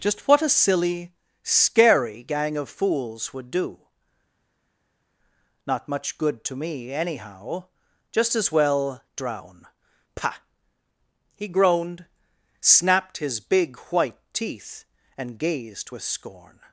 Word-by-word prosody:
Just 205 +1 -2
what 290 +2 +7
a 310 - 0
silly, 175 -5 +3 0.3
scary 130 - +5
gang 150 +2 -3
of 145 -2 -5
fools 125 - -4
would 125 -2 -11
do... 180 - -3 1.9
Not - - -3
much 145 0 -5
good 150 -8 -2
to 130 - -5
me 140 -5 -7
anyhow... 140 - -6 0.5
Just 230 +1 +2
as 220 -6 +1
well... 140 -3 +1
drown... 95 -9 -9 0.5
Pah." - - -3 1.0
He 210 0 -8
groaned, 175 -1 +1 0.6
snapped 185 +1 +6
his 135 -8 -3
big 170 - 0
white - - 0 0.2
teeth, - - -7 0.3
and 120 -3 -8
gazed 130 -10 -5
with - - -12
scorn. - - -8
150 Hz, 115 wpm, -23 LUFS, 125-180 Hz, 1.9 s, what